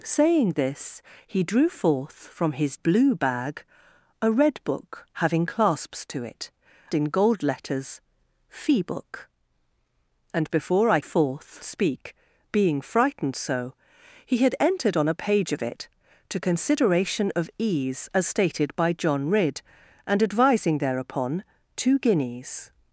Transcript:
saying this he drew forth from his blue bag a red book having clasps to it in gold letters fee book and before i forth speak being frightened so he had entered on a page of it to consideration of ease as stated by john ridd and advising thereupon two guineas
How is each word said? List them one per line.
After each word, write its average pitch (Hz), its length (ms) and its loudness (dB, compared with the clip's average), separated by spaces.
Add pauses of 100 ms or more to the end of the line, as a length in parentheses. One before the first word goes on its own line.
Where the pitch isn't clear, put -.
saying 294 500 2
this - 480 -4 (260)
he 190 160 0
drew 240 260 2
forth 143 580 -2
from 160 260 -2
his 139 300 -2
blue 220 340 4
bag 131 480 -2 (560)
a 226 100 2
red 277 320 2
book - 420 -6 (100)
having 165 320 0
clasps - 600 0
to 131 160 -8
it - 300 -12 (420)
in 151 100 2
gold 196 400 2
letters 135 560 -4 (480)
fee - 340 0
book - 460 -10 (1040)
and 156 160 -2
before 185 400 0
i 165 100 2
forth - 640 -2
speak - 520 -4 (360)
being 170 320 2
frightened 226 520 0
so 127 380 -4 (540)
he 240 120 0
had 254 200 4
entered 311 360 2
on 151 140 2
a 165 80 -2
page 208 360 0
of 135 100 -4
it - 260 -8 (400)
to - 100 -4
consideration 190 960 0
of 160 220 -2
ease 139 560 -2
as 185 140 0
stated 165 480 0
by 170 180 2
john 147 380 0
ridd 190 320 0 (420)
and 202 160 0
advising 214 560 2
thereupon 131 680 -4 (300)
two 269 220 2
guineas 135 760 -2 (220)